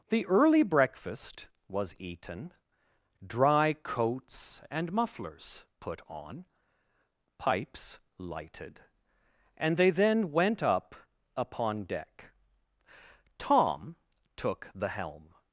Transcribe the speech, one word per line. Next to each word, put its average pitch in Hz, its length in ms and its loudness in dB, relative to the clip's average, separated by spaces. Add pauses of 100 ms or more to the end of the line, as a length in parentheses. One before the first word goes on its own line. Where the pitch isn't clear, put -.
The 226 160 0
early 302 380 6
breakfast - 840 0 (220)
was 95 280 -4
eaten, 92 560 -12 (720)
dry 147 580 4
coats - 800 -4 (100)
and 165 220 -4
mufflers 120 760 -6 (120)
put 82 280 -8
on, 78 380 -12 (920)
pipes - 640 -4 (180)
lighted, 80 640 -12 (760)
and 160 200 0
they 185 140 6
then 202 400 2
went 170 320 2
up 98 320 0 (420)
upon 110 460 -2
deck. - 480 -10 (1040)
Tom 127 600 2 (380)
took - 380 -6
the 98 160 -4
helm. 82 460 -10 (180)